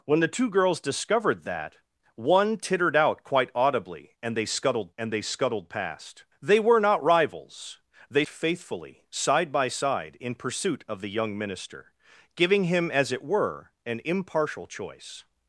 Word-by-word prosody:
When 150 +3 +3
the 165 - +4
two 250 +10 -1
girls 185 -5 +3
discovered 140 - 0
that, - - -7 0.4
one 190 - +3
tittered 185 -6 0
out 150 0 +4
quite - - +1
audibly, - - -1
and 115 -1 -5
they 110 -1 -1
scuttled 105 -6 -1
and 115 -1 -6
they 110 -1 -2
scuttled - - -3
past. - - -8 0.2
They 210 +3 +5
were 230 +1 +6
not 205 -1 +4
rivals; 170 0 +1 0.3
they 145 +1 +3
faithfully 170 +4 -6
side 170 -5 +1
by 140 -3 +2
side 95 - -3
in 120 -1 -6
pursuit - - -4
of 105 -3 -9
the 105 - -7
young 110 -1 -3
minister, 100 -4 -9 0.5
giving 190 +3 +5
him 170 -1 +1
as 135 -2 +2
it 125 - -5
were - - -2
an 115 -1 -5
impartial 165 -3 -2
choice. - - -13
150 Hz, 160 wpm, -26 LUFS, 115-185 Hz, 0.5 s, were